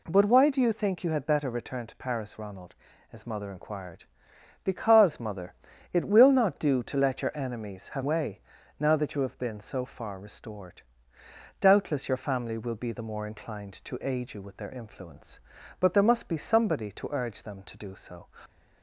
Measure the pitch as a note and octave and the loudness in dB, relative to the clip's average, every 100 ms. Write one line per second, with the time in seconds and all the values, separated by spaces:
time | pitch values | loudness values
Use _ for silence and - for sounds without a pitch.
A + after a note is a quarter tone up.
0 | - F#3 G3+ B3 D4 C#4 A#3+ G#3+ G3+ F#3 | 2 2 6 6 6 4 0 2 -2 -2
1 | E3+ D#3 C3+ D3+ C#3+ A#2 - B2+ A2+ - | -2 -2 0 0 0 -6 -6 -8 -8 -8
2 | C3 A#2+ G#2 - G#2+ F#2+ F2+ - - - | -4 -4 -4 -10 -10 -10 -14 -18 -20 -20
3 | _ A2 A#2+ G#2+ G2+ F#2+ - G2+ F#2 F2 | _ -14 -6 -6 -6 -10 -10 -8 -8 -14
4 | - _ _ - - _ - F#3+ - A3 | -20 _ _ -20 -20 _ -6 -2 6 8
5 | F#3+ - A2+ F#2+ F2+ _ - - - F3 | 8 2 -6 -6 -8 _ -20 -20 -2 -2
6 | C#3+ G#3 C4+ C4 G#3 - D3+ C3 A#2 C#3+ | 4 8 8 8 2 2 2 2 0 2
7 | C3+ C3 C3 D3+ C3 A#2+ G#2 F#2+ - C3+ | 2 0 -4 -2 -4 -4 -8 -10 -8 -4
8 | C3 E3 C3 G2 _ - - _ D3+ D#3 | -2 0 -2 -6 _ -20 -20 _ 2 2
9 | D3 D3 C3 - B2 G#2 - C3 B2 - | 2 0 -2 -2 -6 -4 -6 -4 -4 -6
10 | A2 F#2+ G#2 - A#2 G#2 F2+ - _ _ | -8 -6 -8 -8 -8 -10 -12 -16 _ _
11 | _ - - - - _ G3 G3+ - C#3 | _ -20 -20 -20 -20 _ 6 6 4 -4
12 | - C3 - C3 A#2 A2+ A#2+ A2+ A#2+ A2+ | 0 -2 0 -2 -2 -4 -4 -4 -4 -4
13 | A2+ G#2+ G#2+ G#2+ - G#2 G2+ - - B2+ | -6 -6 -6 -8 -10 -10 -8 -10 -8 -6
14 | C#3 C3 A#2+ G#2 G2 - G#2 B2+ A2 - | -2 -4 -6 -8 -12 -10 -10 -8 -12 -12
15 | F2 D2 - - - - - - F#3 G3+ | -14 -12 -14 -16 -18 -20 -20 0 2 4
16 | G#3 A#3 - D#3 - A3+ A3 C#3+ G#2+ - | 4 2 0 0 4 4 2 -2 -4 -6
17 | B2+ C#3+ B2 - - G2 - - G2+ F#2+ | -6 -4 -4 -6 -8 -12 -12 -10 -10 -8
18 | - F2 - - - _ _ _ | -12 -12 -16 -20 -20 _ _ _